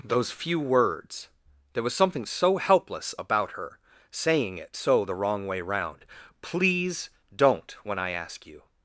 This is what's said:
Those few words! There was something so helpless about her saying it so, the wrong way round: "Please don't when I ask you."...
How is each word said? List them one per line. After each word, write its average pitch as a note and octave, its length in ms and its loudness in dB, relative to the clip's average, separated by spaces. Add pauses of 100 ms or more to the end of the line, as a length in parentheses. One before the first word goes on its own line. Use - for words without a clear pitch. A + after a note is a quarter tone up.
Those A#2+ 280 0
few E3 280 -4
words! B2 680 0 (440)
There A#2 100 -2
was B2 120 -2
something F3 300 2
so F#3+ 320 2
helpless - 600 2
about G#2 360 0
her - 260 -12 (320)
saying B2+ 460 0
it D#2+ 200 -14
so, B2 280 2
the F#2 120 -4
wrong G2+ 320 0
way F#2 140 -4
round: F2 440 -4 (360)
"Please F3+ 680 -4 (260)
don't A#2 480 2
when G2+ 160 -4
I F2+ 120 -4
ask F2 360 -10
you."... D#2 160 -18 (240)